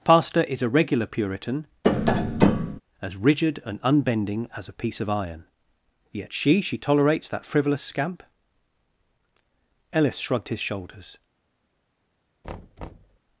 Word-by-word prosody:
Pastor 165 0 +6
is 130 -5 -3
a 120 - +1
regular 150 -5 +3
Puritan, 110 +9 -5 1.3
as 95 0 -8
rigid 145 +7 +2
and 100 - -8
unbending 120 -5 +1
as 105 - -11
a - - -17
piece 115 -1 -5
of 110 - -4
iron." 90 -6 -4 0.7
"Yet - - -10
she 150 +7 +4
she 155 -10 -3
tolerates 145 +5 +2
that - - -7
frivolous 145 -1 +1
scamp?" 155 +7 -5 1.7
Ellis - - +2
shrugged - - -2
his - - -4
shoulders. 95 -2 -8
125 Hz, 110 wpm, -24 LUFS, 105-150 Hz, 1.7 s, Pastor